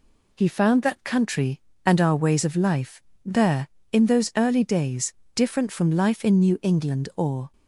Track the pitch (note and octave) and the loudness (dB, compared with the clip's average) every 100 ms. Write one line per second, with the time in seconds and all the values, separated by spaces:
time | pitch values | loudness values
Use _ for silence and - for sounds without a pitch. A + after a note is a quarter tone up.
0 | _ _ _ _ F#3+ - G#3 B3 C4+ - | _ _ _ _ -2 2 2 2 0 -6
1 | - B3 A3+ - C3 C3+ _ _ - F3 | -4 -2 -2 -2 -4 -6 _ _ 0 2
2 | E3 D3+ D#3 D#3 D#3+ F3 G3 D3 C3 - | 2 2 2 0 0 -2 0 -2 -4 -14
3 | - - G3 G3+ G3+ C#3 C#3 _ _ A3 | -20 -16 -4 0 0 0 -6 _ _ 0
4 | A3 A#3+ A3 - A#3+ B3 G#3+ F#3 C#3 B2+ | 2 2 0 -2 0 0 0 -2 -2 -4
5 | - _ - - B3 - A#3+ - E3+ E3 | -8 _ -12 -2 -2 -2 -6 -2 0 2
6 | G3+ A3+ A3 F#3+ F#3 F#3 G3 F3 D3+ C3+ | 0 0 2 2 2 0 0 0 -2 -4
7 | C#3 - D#3+ C3 C3+ _ | -6 -4 -4 -4 -10 _